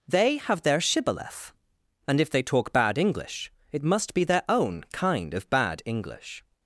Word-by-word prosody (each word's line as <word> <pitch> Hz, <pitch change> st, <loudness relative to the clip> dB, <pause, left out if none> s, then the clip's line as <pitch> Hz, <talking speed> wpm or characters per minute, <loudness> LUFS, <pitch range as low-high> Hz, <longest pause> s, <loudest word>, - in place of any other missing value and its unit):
They 225 Hz, +11 st, +4 dB
have 210 Hz, -, -1 dB
their 150 Hz, 0 st, +3 dB
shibboleth; 320 Hz, -, -1 dB, 0.5 s
and 140 Hz, +1 st, +2 dB
if 155 Hz, -1 st, +3 dB
they 135 Hz, -4 st, +1 dB
talk 125 Hz, -2 st, 0 dB
bad -, -, +3 dB
English -, -, -2 dB, 0.2 s
it 150 Hz, -1 st, -5 dB
must 200 Hz, +6 st, +1 dB
be 180 Hz, -, +2 dB
their 180 Hz, 0 st, +2 dB
own 215 Hz, -, +1 dB
kind 170 Hz, -, -2 dB
of 95 Hz, +1 st, -6 dB
bad 130 Hz, 0 st, +1 dB
English. 115 Hz, -3 st, -8 dB
155 Hz, 170 wpm, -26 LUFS, 130-190 Hz, 0.5 s, They